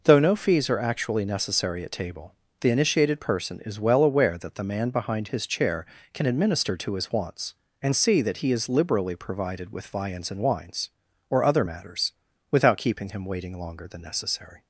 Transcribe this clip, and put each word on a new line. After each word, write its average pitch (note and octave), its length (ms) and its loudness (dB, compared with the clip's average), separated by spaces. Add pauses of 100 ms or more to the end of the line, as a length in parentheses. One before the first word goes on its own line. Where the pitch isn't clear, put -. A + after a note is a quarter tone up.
Though D3 140 10
no E3+ 160 4
fees E3+ 340 2
are A#2 100 2
actually A2+ 460 -2
necessary F#2+ 580 -2
at - 80 -10
table, F2 420 -8 (280)
the B2+ 80 4
initiated D3 500 2
person F#2 460 -2
is G#2+ 160 -8
well A#2+ 200 6
aware C3+ 360 4
that E2+ 180 -10
the G2+ 80 -6
man G#2 280 -2
behind A2 380 -4
his A#2 160 -4
chair E2 400 -2 (280)
can D3+ 120 -2
administer C3+ 520 0
to - 160 -6
his F#2 180 -4
wants - 420 -6 (280)
and C#3 140 0
see G3 260 4
that G#2 160 -2
he C3 140 0
is A#2 180 -2
liberally A#2 460 2
provided F#2 560 -6
with F#2 160 -10
viands F#2+ 440 -6
and G2 100 -6
wines G#2+ 480 -4 (400)
or B2+ 140 2
other C#3+ 200 4
matters F2+ 500 -6 (400)
without B2+ 260 6
keeping G#2 340 -2
him G2 140 -8
waiting F#2 340 -6
longer E2+ 300 -10
than F2 140 -14
necessary. E2+ 680 -8